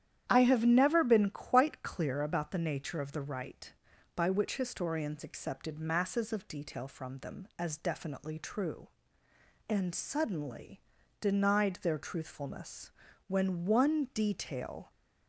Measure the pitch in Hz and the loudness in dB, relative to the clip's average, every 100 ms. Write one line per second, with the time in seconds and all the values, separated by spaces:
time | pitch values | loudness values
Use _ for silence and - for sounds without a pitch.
0 | _ _ - 247 247 247 240 240 285 330 | _ _ 4 6 6 6 6 6 6 4
1 | 254 220 202 - - 247 302 - - - | 6 4 4 -2 4 4 4 -2 -10 -2
2 | 151 135 151 160 151 175 165 139 - 165 | -2 0 0 -2 -2 -2 -2 -2 -4 -4
3 | 143 147 139 131 131 - - _ _ - | -4 -4 -4 -6 -8 -12 -20 _ _ -20
4 | _ - 208 190 - - 247 - 170 160 | _ 0 2 2 0 -2 -4 -2 -2 -2
5 | 147 151 - - - 135 160 151 156 165 | -4 -6 -10 -8 -8 -6 -8 -6 -2 0
6 | 175 240 220 214 - 151 151 123 135 - | 0 -2 -2 -6 -6 -10 -8 -8 -8 -8
7 | 127 131 - - 190 - 170 151 - 156 | -8 -8 -10 -12 -14 -6 -6 -2 -4 -4
8 | 156 143 - 156 - - 180 113 - _ | -8 -8 -8 -8 -8 -4 -4 -6 -12 _
9 | _ _ _ _ _ _ - 208 180 - | _ _ _ _ _ _ -4 -2 0 -4
10 | - 285 285 165 147 117 - 196 _ _ | -6 -2 -2 -2 -4 -8 -14 -18 _ _
11 | _ _ 208 202 202 208 208 185 175 156 | _ _ 0 4 4 4 2 0 0 0
12 | - 170 160 - 139 - - - - _ | -2 -4 -6 -8 -8 -6 -12 -14 -18 _
13 | - - _ 190 190 175 175 220 285 311 | -20 -20 _ 0 2 0 4 4 6 2
14 | 262 - 214 - - 127 - - 180 _ | 0 0 0 -2 -6 -6 -6 -10 -12 _
15 | _ _ | _ _